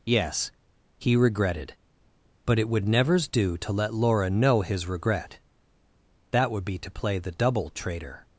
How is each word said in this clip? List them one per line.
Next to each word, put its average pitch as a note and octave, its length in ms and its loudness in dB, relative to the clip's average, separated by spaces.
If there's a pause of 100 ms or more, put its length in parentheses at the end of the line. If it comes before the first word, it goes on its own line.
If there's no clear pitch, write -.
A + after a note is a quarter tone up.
Yes, G2+ 460 0 (480)
he A#2+ 160 2
regretted; G2+ 600 0 (720)
but A#2 140 4
it A2 100 0
would A2 180 0
nevers C3 400 2
do F#2 320 0
to - 120 -6
let G#2 220 -2
Laura A2 360 2
know A2+ 320 4
his F2+ 260 -4
regret. F#2 520 -4 (920)
That B2 200 2
would G2+ 140 -4
be F#2+ 140 -4
to - 120 -12
play G2+ 280 -4
the F2+ 120 -8
double A2+ 380 -2
traitor. D#2 580 -10 (120)